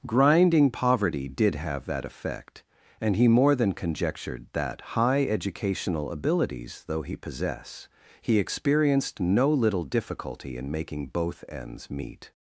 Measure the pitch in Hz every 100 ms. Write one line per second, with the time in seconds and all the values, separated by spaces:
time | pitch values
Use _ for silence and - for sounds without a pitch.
0 | 113 117 139 160 180 160 143 - 127 123
1 | 98 73 67 67 104 73 80 71 - 69
2 | 65 - - 55 - - _ _ _ _
3 | 110 98 120 117 139 127 104 92 85 80
4 | 82 - - 62 60 - 69 - - 117
5 | 120 139 143 104 98 - 101 95 - 80
6 | 71 78 135 175 131 62 58 - - 78
7 | 73 73 78 65 87 58 - - - _
8 | _ - - 107 95 - 139 151 147 139
9 | 135 - 87 104 139 151 110 95 69 117
10 | - 82 69 64 69 62 67 78 78 76
11 | 67 87 85 - - 73 58 57 - 71
12 | 58 57 - _ _